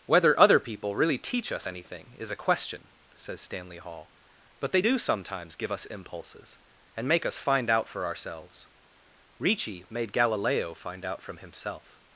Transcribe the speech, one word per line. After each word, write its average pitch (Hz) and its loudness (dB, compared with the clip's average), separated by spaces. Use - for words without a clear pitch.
"Whether 160 6
other 185 10
people 104 -2
really 143 4
teach - -4
us 90 -4
anything, 90 -10
is 107 -6
a 104 -2
question," - -2
says - -8
Stanley 90 -8
Hall; 82 -12
"but 139 -2
they 185 4
do 233 2
sometimes 92 -2
give 104 -4
us 95 -4
impulses, - -10
and 120 -2
make 165 2
us 107 -2
find 131 2
out 113 4
for 95 -4
ourselves." 85 -8
Ricci 113 -2
made 117 -4
Galileo 113 2
find 92 -8
out 92 -6
from 87 -10
himself. - -10